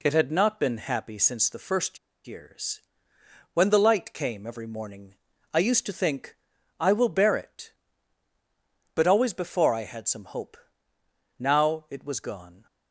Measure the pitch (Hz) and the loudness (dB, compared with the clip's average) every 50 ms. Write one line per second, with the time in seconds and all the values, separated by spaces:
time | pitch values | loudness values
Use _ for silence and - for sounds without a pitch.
0 | - 147 139 160 151 135 151 175 202 214 208 _ 151 131 120 107 - - 127 113 | 0 2 2 2 0 0 0 2 2 2 2 _ -2 -2 -2 -4 -4 -4 -4 -4
1 | - - 107 101 - - 127 113 - - - 110 - - 95 92 - - _ - | -4 -8 -4 -2 -2 -2 0 0 -4 -4 -4 -8 -6 -4 -2 -2 -2 -4 _ -14
2 | _ _ _ _ _ 123 107 85 76 - - - - - - - _ _ _ _ | _ _ _ _ _ -14 -14 -14 -14 -18 -14 -12 -10 -10 -10 -12 _ _ _ _
3 | _ _ _ _ _ _ - - _ _ _ 165 185 202 202 208 202 220 226 196 | _ _ _ _ _ _ -20 -20 _ _ _ 2 4 4 6 6 6 6 4 2
4 | - - _ - 156 123 110 101 101 117 117 120 113 113 110 110 110 101 101 98 | -2 -10 _ -4 -4 -4 -4 -6 -10 -10 -10 -8 -10 -8 -8 -8 -8 -10 -12 -16
5 | 101 95 - _ _ _ _ _ _ _ - 165 190 226 254 - - - 185 - | -18 -20 -20 _ _ _ _ _ _ _ 0 0 2 2 0 0 -2 -4 -4 0
6 | 190 160 139 131 - - _ _ _ _ _ _ _ _ _ _ 165 185 208 208 | 0 0 0 -2 -8 -16 _ _ _ _ _ _ _ _ _ _ 2 2 4 4
7 | 247 214 160 190 202 214 165 101 - _ _ - - - _ _ _ _ _ _ | 2 2 4 2 2 2 2 0 -4 _ _ -20 -20 -20 _ _ _ _ _ _
8 | _ _ _ _ _ _ _ _ _ _ _ _ _ _ _ _ _ _ _ 165 | _ _ _ _ _ _ _ _ _ _ _ _ _ _ _ _ _ _ _ 2
9 | 160 175 196 220 254 240 175 - 175 - - 185 165 135 113 113 107 90 - 113 | 4 4 4 4 4 0 -2 -6 -8 -4 0 2 2 4 2 0 -4 -8 -10 -8
10 | 110 - - 113 98 - - 127 101 _ - - _ _ _ _ _ _ _ _ | -6 -6 -6 -6 -10 -8 -8 -8 -8 _ -14 -20 _ _ _ _ _ _ _ _
11 | _ _ _ _ _ _ _ _ 127 139 143 151 151 151 160 160 156 _ 139 131 | _ _ _ _ _ _ _ _ 0 2 4 4 4 2 0 -2 _ _ -14 -10
12 | 123 139 139 - - 123 104 92 87 87 87 95 110 _ _ _ _ _ | -8 -6 -8 -6 -6 -8 -10 -10 -12 -18 -20 -20 _ _ _ _ _ _